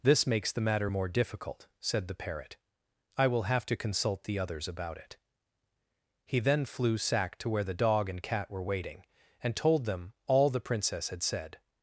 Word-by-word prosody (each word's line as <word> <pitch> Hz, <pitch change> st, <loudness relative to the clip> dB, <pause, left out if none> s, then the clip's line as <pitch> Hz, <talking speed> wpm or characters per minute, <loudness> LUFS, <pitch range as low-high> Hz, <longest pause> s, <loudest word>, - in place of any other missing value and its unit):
"This 145 Hz, +4 st, +8 dB
makes 110 Hz, -5 st, +2 dB
the 120 Hz, -, -3 dB
matter 105 Hz, -2 st, +2 dB
more 95 Hz, -1 st, -1 dB
difficult," 120 Hz, +6 st, -3 dB
said 105 Hz, -6 st, -1 dB
the 95 Hz, -, -5 dB
parrot. -, -, -8 dB, 0.6 s
"I 135 Hz, 0 st, +6 dB
will 120 Hz, -3 st, +1 dB
have 125 Hz, 0 st, +1 dB
to 120 Hz, -, 0 dB
consult 100 Hz, -2 st, 0 dB
the 100 Hz, -2 st, -2 dB
others 85 Hz, -4 st, -4 dB
about 85 Hz, -2 st, -7 dB
it." -, -, -17 dB, 1.1 s
He 125 Hz, -, +1 dB
then 140 Hz, +4 st, +3 dB
flew 120 Hz, -3 st, 0 dB
sack 95 Hz, -3 st, +1 dB
to 115 Hz, -, -3 dB
where 105 Hz, -2 st, +1 dB
the 95 Hz, -1 st, -4 dB
dog 105 Hz, 0 st, +3 dB
and 90 Hz, -1 st, -7 dB
cat 110 Hz, -3 st, -3 dB
were 95 Hz, -2 st, -6 dB
waiting 95 Hz, -1 st, -4 dB, 0.4 s
and 120 Hz, -2 st, -1 dB
told 155 Hz, -4 st, +4 dB
them 95 Hz, -1 st, -5 dB
all 135 Hz, +2 st, +6 dB
the 125 Hz, -1 st, -1 dB
Princess 110 Hz, -4 st, 0 dB
had -, -, -8 dB
said. -, -, -1 dB
110 Hz, 195 wpm, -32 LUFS, 95-120 Hz, 1.1 s, This